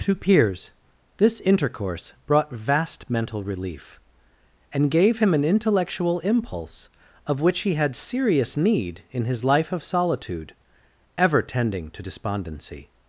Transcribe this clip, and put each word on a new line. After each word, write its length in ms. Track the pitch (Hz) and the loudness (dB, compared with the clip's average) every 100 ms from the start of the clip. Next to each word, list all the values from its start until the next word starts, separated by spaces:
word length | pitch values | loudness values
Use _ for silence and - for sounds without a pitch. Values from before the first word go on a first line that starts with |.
To 140 | - | -2
Piers 560 | 196 185 185 110 92 - _ _ _ _ - | -2 4 6 4 0 -12 _ _ _ _ 2
this 220 | 220 233 | 2 2
intercourse 720 | 190 196 131 - 98 87 - _ | 2 2 2 -2 -6 -6 -10 _
brought 260 | - 147 147 | 2 2 2
vast 560 | 117 110 143 160 - - | -6 0 0 0 -8 -4
mental 360 | 117 113 107 | -2 -2 -6
relief, 560 | 98 92 92 76 - - _ _ _ _ _ _ _ | -6 -6 -6 -8 -16 -20 _ _ _ _ _ _ _
and 160 | 139 143 | 0 2
gave 300 | 160 202 226 | 4 4 4
him 160 | 214 | 2
an 100 | 156 | 4
intellectual 720 | 147 208 220 202 180 - 175 175 | 4 2 2 0 0 -2 -2 0
impulse 680 | 185 233 - 90 80 - - _ _ _ - | 0 0 -2 -8 -8 -12 -14 _ _ _ -4
of 120 | 135 | 2
which 200 | 165 180 | 2 2
he 160 | 208 | -2
had 200 | 156 147 | 0 0
serious 640 | 127 - 247 262 151 117 - | -2 -4 0 2 2 2 2
need 460 | 185 196 90 82 _ | 2 2 -2 -8 _
in 140 | 123 | -4
his 180 | 117 120 | -2 0
life 280 | 127 143 160 | 2 2 2
of 120 | 175 | -4
solitude, 720 | - 180 175 147 - 85 78 - _ _ _ _ _ - | -2 0 0 -2 -4 -8 -8 -18 _ _ _ _ _ 0
ever 240 | 180 139 | 2 2
tending 480 | - 127 117 95 78 | 0 -2 -2 -2 -8
to 100 | - | -10
despondency. 920 | 95 - 107 101 82 78 - 73 64 _ | -10 -6 -4 -4 -6 -10 -10 -14 -16 _